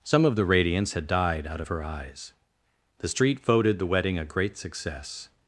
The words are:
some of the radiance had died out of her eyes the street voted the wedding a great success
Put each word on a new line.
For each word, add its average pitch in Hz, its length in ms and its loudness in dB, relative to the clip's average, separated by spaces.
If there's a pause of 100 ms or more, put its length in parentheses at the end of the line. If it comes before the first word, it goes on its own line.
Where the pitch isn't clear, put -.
some 156 220 4
of 127 100 2
the 104 100 2
radiance 90 480 2
had 78 140 -6
died 85 400 0
out 80 140 -8
of 82 80 -8
her 82 160 -6
eyes 73 500 -10 (640)
the - 80 -4
street 135 320 2
voted 110 400 4
the 92 60 -2
wedding 92 340 0
a 80 60 -4
great 92 320 -2
success - 720 -12 (200)